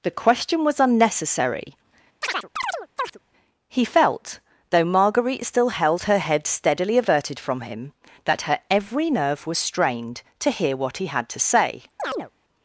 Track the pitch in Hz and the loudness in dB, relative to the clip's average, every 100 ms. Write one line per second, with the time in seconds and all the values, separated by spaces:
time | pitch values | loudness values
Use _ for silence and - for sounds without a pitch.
0 | 175 - - 240 - 330 302 294 262 233 | -4 2 2 2 0 0 2 2 4 6
1 | 226 - 156 - 127 104 - _ _ _ | 4 2 -4 0 0 -2 -8 _ _ _
2 | _ _ - 392 - - 960 679 392 - | _ _ -6 -6 -8 -8 -6 -8 -10 -8
3 | 508 - _ _ _ _ _ - 233 - | -8 -10 _ _ _ _ _ 0 2 4
4 | 214 - - - _ _ _ 170 170 185 | 2 0 -10 -18 _ _ _ 2 4 4
5 | 202 214 240 269 - 247 240 - 156 170 | 4 2 -2 -6 -2 0 0 2 0 2
6 | - 202 151 151 - - 165 147 185 240 | 2 0 2 -2 0 -2 0 0 2 2
7 | 226 151 - 139 - 127 113 110 131 _ | 4 2 0 -8 -4 -6 -6 -10 -12 _
8 | _ - - 151 - 147 _ 202 202 262 | _ -8 -4 -2 0 -2 _ 0 0 -4
9 | 330 226 143 143 156 165 - - 156 120 | 0 0 0 -2 -4 -6 -4 0 0 0
10 | 117 120 _ _ 294 - 160 131 131 - | -8 -12 _ _ -2 0 -2 0 -4 -4
11 | 185 135 117 131 - 233 160 123 - - | -4 -4 -6 -6 2 2 2 -4 -18 -10
12 | - 440 147 _ _ _ | -8 -8 -10 _ _ _